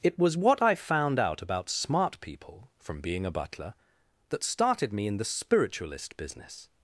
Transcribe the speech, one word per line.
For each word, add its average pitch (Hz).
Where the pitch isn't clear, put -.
It 185
was 170
what 226
I 226
found 147
out 85
about 90
smart -
people 85
from 76
being 90
a 92
butler 80
that -
started 220
me 104
in 101
the 110
spiritualist -
business. -